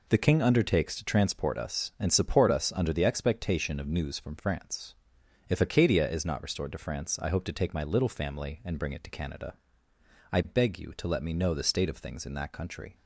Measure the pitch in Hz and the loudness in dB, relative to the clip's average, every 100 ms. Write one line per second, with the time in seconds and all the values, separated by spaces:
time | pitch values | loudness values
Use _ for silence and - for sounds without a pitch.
0 | _ 113 - 156 123 120 - 85 76 - | _ 2 4 4 6 4 4 2 2 -6
1 | - 107 98 - 76 60 58 - - _ | 0 2 2 0 -2 -2 -6 -6 -8 _
2 | 92 - - 139 113 69 - - 82 78 | 2 2 4 6 6 4 0 0 0 4
3 | 95 - 123 110 - 87 - 71 71 85 | 2 2 -2 0 -2 -2 -2 -6 -2 0
4 | 73 69 - 76 101 87 - - - _ | -2 -6 -10 -6 -4 -4 -6 -14 -14 _
5 | _ _ _ _ _ 90 90 - 165 90 | _ _ _ _ _ 0 2 4 6 4
6 | 76 80 82 69 - - 71 - - 73 | 2 -2 -4 -4 -6 -8 -8 -8 -6 -6
7 | 80 - 80 92 95 - 90 80 76 107 | -6 -4 -2 -2 -2 -2 -2 -2 0 0
8 | 127 - 73 71 71 71 90 78 73 71 | 0 -2 -6 -6 -8 -8 -6 -4 -4 -6
9 | - - 69 73 64 - _ _ _ _ | -12 -10 -10 -8 -12 -14 _ _ _ _
10 | _ _ _ 92 82 - 120 85 73 - | _ _ _ -2 0 0 0 -2 -12 -6
11 | 87 82 80 82 90 73 - 90 90 - | -2 -2 -2 0 0 0 0 0 0 -2
12 | 65 - - 71 73 - 82 - - _ | -10 -10 -8 -8 -8 -8 -10 -10 -14 _